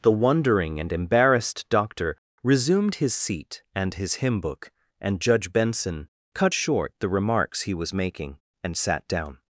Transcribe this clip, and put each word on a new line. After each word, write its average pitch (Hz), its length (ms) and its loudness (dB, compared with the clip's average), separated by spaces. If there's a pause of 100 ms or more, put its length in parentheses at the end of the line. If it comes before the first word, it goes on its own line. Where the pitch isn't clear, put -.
The 113 80 6
wondering 110 680 2
and 82 120 -4
embarrassed 117 760 2
doctor 104 480 0 (260)
resumed 156 520 2
his 139 180 0
seat - 480 -6 (140)
and 95 180 -2
his 95 220 -4
hymn 120 260 -2
book, 78 300 -8 (280)
and 98 220 -2
Judge 110 320 2
Benson 110 540 -2 (260)
cut 190 220 0
short 107 480 -2
the 104 80 -2
remarks 98 540 0
he 98 120 -4
was 82 180 -6
making 87 440 -6 (260)
and 87 140 -4
sat 80 320 -2
down. 76 300 -6 (180)